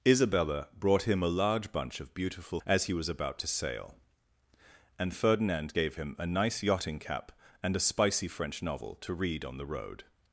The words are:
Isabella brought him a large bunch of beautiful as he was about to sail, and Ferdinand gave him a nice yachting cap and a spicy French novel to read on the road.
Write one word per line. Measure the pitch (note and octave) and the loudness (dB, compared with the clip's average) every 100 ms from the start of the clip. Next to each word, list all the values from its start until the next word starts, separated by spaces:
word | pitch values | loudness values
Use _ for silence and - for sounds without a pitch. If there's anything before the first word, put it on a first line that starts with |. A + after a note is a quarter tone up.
| B2+ | 8
Isabella | C3 A#2+ F#2 D#2 D2 C#2+ - | 8 6 4 2 -2 -6 -2
brought | G2 G2 | 4 4
him | A#2 G2 | 4 2
a | F2 | 2
large | F2+ G2+ A2+ G2+ | 2 2 0 -2
bunch | D#2 B1+ - | -4 -4 -8
of | C#2 | -10
beautiful | - F#2 F2+ E2+ E2+ | -4 -4 -4 -8 -6
as | - F#2+ | 2 2
he | - | 2
was | E2+ D#2+ | -2 -2
about | D2+ C#2+ - | -4 -6 -6
to | - | -6
sail, | - D2 A1+ G1+ - _ _ _ _ _ _ - - _ - | -4 -4 -6 -10 -18 _ _ _ _ _ _ -20 -20 _ -4
and | F#2 | -4
Ferdinand | - A2+ A2 G#2+ E2 D2+ | 2 4 4 2 0 -2
gave | E2+ D#2 | 0 -2
him | E2 D2 - | -2 -8 -6
a | |
nice | F2 F2+ A2 - | -2 0 0 0
yachting | G2+ F#2+ - D2+ | 0 0 -2 -8
cap | - C#2+ - - - _ | -6 -8 -8 -20 -20 _
and | F#2 | -2
a | F#2 | 0
spicy | - - G#2 - F2+ | 0 2 2 2 -6
French | - D2+ - | -6 -6 -4
novel | F2 C2+ G#1+ - | -6 -6 -8 -10
to | - | -8
read | F2 F#2 D#2 | -2 -2 -2
on | C2 C2 | -6 -8
the | |
road. | C#2 C#2+ G1+ G1+ - _ _ | -8 -8 -8 -14 -18 _ _